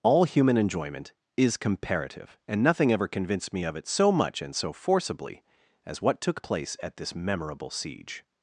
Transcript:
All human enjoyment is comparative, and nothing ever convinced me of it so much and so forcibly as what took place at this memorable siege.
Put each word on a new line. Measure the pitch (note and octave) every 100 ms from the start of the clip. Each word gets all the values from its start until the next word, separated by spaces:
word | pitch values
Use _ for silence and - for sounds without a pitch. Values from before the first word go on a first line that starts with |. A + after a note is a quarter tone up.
All | A2 D3+
human | F3 D3 C3 A#2
enjoyment | G#2 E2+ D2 C#2 - _ _ -
is | B2+ -
comparative, | A2+ G2 - F2 C#2 - - _ -
and | G#2+
nothing | C3+ E3+ C#3+
ever | A2 G2
convinced | G2 F2+ G2 -
me | F#2+
of | E2+ D#2
it | -
so | - G3+
much | F3+ E2 -
and | - C#3
so | -
forcibly | - - F#3+ - F2+ - - _ _ _ _
as | - -
what | A2 -
took | - D#3+
place | - F#2 C#2+ -
at | -
this | - D#2 E2+
memorable | F2+ F#2+ D#2 C#2+ C2+
siege. | - D#2 G#1 G1+ - _ _